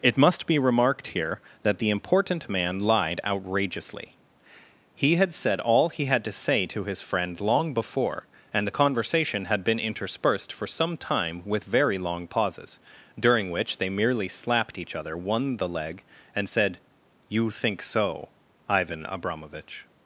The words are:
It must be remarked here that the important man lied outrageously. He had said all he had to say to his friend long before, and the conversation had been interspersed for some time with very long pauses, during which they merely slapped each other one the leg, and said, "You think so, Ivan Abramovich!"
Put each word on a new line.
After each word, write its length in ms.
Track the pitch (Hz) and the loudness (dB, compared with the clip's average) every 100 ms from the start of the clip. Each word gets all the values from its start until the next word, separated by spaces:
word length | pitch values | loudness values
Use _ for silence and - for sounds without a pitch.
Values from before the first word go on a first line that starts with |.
It 160 | 127 123 | 4 6
must 300 | 151 - - | 6 4 0
be 100 | 151 | 4
remarked 500 | 131 120 127 135 - | 4 4 4 2 -6
here 340 | 90 80 90 - - | -4 -2 -4 -10 -2
that 160 | 107 98 | 0 2
the 140 | 110 | 0
important 580 | 101 - 190 196 175 - | 0 2 2 2 -4 -2
man 300 | 95 87 95 | -2 0 0
lied 420 | 104 110 82 85 | 2 4 2 -2
outrageously. 920 | - 98 92 98 98 90 - - - _ _ _ _ - - _ _ | -2 -4 -2 -2 -2 -4 -10 -14 -14 _ _ _ _ -20 -20 _ _
He 220 | - 139 170 | 0 2 4
had 140 | 185 | 2
said 280 | - 117 98 | 2 0 0
all 300 | 117 117 160 | 4 4 4
he 160 | - | -2
had 200 | 139 127 | 0 0
to 60 | 107 | 0
say 340 | - - 127 90 | -4 0 0 0
to 180 | 107 | -4
his 180 | 98 95 | -4 -6
friend 360 | - 92 90 82 | -4 -2 -2 -2
long 340 | 104 127 165 | 2 2 2
before, 540 | 117 110 135 110 - - - - | -2 -2 -2 -2 -4 -12 -20 -4
and 140 | 107 | -2
the 140 | 101 - | -2 2
conversation 680 | 143 123 110 165 156 104 | 2 2 0 0 0 -4
had 180 | 90 104 | -2 0
been 160 | 90 113 | 2 0
interspersed 720 | 110 104 98 - 147 101 - | -2 -6 -8 0 0 0 -6
for 160 | - 104 | -10 -8
some 300 | - 165 170 | -2 -2 -4
time 460 | - 131 82 85 | -4 -2 -2 -6
with 180 | 92 104 | -2 -4
very 360 | 104 117 143 95 | 2 2 2 0
long 280 | 87 87 87 | -2 -4 -2
pauses, 520 | 113 101 - - - - - - - | 0 0 -4 -16 -18 -20 -20 -18 0
during 320 | 120 120 95 | 4 4 2
which 260 | 85 - - | -2 -2 -2
they 120 | 95 | -2
merely 380 | 98 113 123 95 | 2 2 2 -2
slapped 500 | - - 120 110 - | -6 0 0 0 -6
each 180 | 85 | -8
other 200 | 82 78 | -8 -6
one 420 | 82 90 113 139 120 | -6 -2 0 0 -2
the 120 | 90 | -2
leg, 340 | 82 80 90 _ - - | -2 -6 -10 _ -20 -8
and 140 | 104 101 | -6 0
said, 300 | 117 101 90 _ _ _ _ _ | 2 2 -2 _ _ _ _ _
"You 240 | 110 113 | 0 0
think 320 | - 117 95 | 0 -2 -2
so, 460 | - 113 101 73 - _ _ _ - | -2 0 0 -2 -12 _ _ _ 0
Ivan 380 | 98 85 80 | 2 2 -6
Abramovich!" 800 | 78 95 87 80 76 78 - - - _ | -6 -6 -4 -6 -10 -14 -14 -18 -18 _